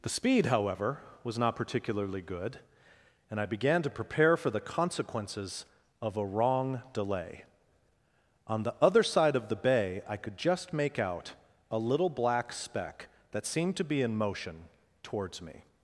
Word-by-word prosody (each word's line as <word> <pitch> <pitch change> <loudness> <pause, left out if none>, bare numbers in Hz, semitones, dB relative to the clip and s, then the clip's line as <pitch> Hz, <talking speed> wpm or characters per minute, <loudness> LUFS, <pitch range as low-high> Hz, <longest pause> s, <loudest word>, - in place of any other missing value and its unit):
The - - -5
speed, 245 -3 +4
however, 100 +7 +1 0.2
was 115 -2 -5
not 115 -1 +2
particularly 105 -6 -3
good, 90 0 -7 0.7
and 110 -1 -4
I 105 - 0
began 135 +11 +3
to 140 - -2
prepare 155 +8 +4
for 165 - -1
the - - -2
consequences 110 - -3 0.4
of 110 -1 -3
a 105 -1 -1
wrong 130 +5 +1
delay. 100 -5 -4 1.0
On 110 -1 -1
the 120 - -2
other 225 +3 +9
side 160 - +5
of 115 -5 -1
the 110 - -1
bay 100 -5 +2
I 105 - -4
could 105 -3 -11
just 180 +1 0
make 145 -2 0
out 90 -8 -3 0.4
a 110 - -1
little 140 +11 +2
black 120 -3 0
speck, - - -7 0.2
that 105 - -5
seemed 175 +4 0
to 195 - 0
be 145 -4 +1
in 115 -3 0
motion 90 -6 -4 0.4
towards - - -6
me. - - -16
115 Hz, 165 wpm, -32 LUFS, 105-150 Hz, 1.0 s, other